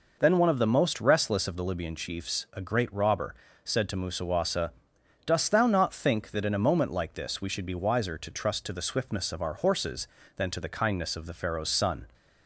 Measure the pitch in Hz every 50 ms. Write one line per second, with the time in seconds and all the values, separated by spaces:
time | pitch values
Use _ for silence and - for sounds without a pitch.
0 | _ _ _ _ 147 156 185 175 175 170 151 123 117 110 117 135 175 160 - -
1 | - 127 151 160 - - 107 95 - - 85 87 90 92 92 85 87 82 82 -
2 | - - 85 85 80 - - - - _ - - 95 - 104 117 123 - - 101
3 | 101 107 104 90 73 - - - - - - _ _ - - 117 104 95 - 95
4 | 92 90 87 - 90 87 87 85 85 - - 87 85 80 - _ _ _ _ _
5 | _ _ _ _ _ - 160 156 - - - 214 240 240 208 190 190 - - -
6 | - 151 117 110 - - - 104 98 104 104 98 104 135 170 170 139 65 73 90
7 | 85 78 - - 71 - - - 98 95 - - 92 90 90 87 90 104 117 127
8 | 104 92 80 78 - 85 - - - 107 98 - - - 92 87 - - - 135
9 | 127 - 110 95 - - 82 82 87 80 73 - - 190 185 - - 82 62 69
10 | - _ _ - - - _ - 98 92 - 90 82 90 - - 113 110 101 90
11 | 80 - - 85 78 85 85 - - 87 82 80 78 - - - 113 92 78 58
12 | - - _ _ _ _ _ _ _